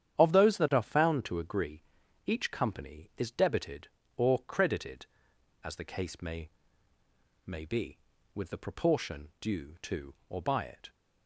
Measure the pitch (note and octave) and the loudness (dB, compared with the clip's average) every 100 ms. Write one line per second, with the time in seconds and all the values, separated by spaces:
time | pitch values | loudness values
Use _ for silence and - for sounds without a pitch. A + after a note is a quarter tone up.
0 | _ - D#3+ F#3 G#3+ G3+ D3+ C3 - D3 | _ 4 6 8 6 6 4 4 4 4
1 | E3 D3+ - F2 E2+ G2+ D#2 D2+ _ _ | 4 2 -2 -4 -2 -2 -2 -6 _ _
2 | _ _ - A#3 - - A#2+ - C#2 D2+ | _ _ -4 -2 -2 0 -2 -2 -12 -14
3 | F2+ - A#2+ - F3+ A2+ - D2 - _ | -18 -6 -6 2 2 2 -4 -12 -16 _
4 | _ - B2 B2+ - - F3+ G2 - B1+ | _ 0 2 2 -2 0 0 0 -6 -14
5 | - _ _ _ _ _ D#2+ - E2 - | -20 _ _ _ _ _ -12 -10 -8 -6
6 | F2+ - E2+ E2 D#2 _ _ _ _ _ | -6 -6 -8 -8 -10 _ _ _ _ _
7 | _ _ _ _ - E2 D#2+ A#2 D2 - | _ _ _ _ -10 -10 -4 -4 -4 -12
8 | _ _ _ G#2 F#2+ - - - E3+ D3 | _ _ _ -10 -8 -8 -10 -2 0 0
9 | - D2+ D2 _ A2 F#2 C#2+ E2 - E2+ | -2 -10 -12 _ -4 -4 -6 -16 -8 -8
10 | C#2 - _ F#2 E2 C3+ C2 - - _ | -8 -18 _ -6 -2 -4 -4 -14 -20 _
11 | _ _ | _ _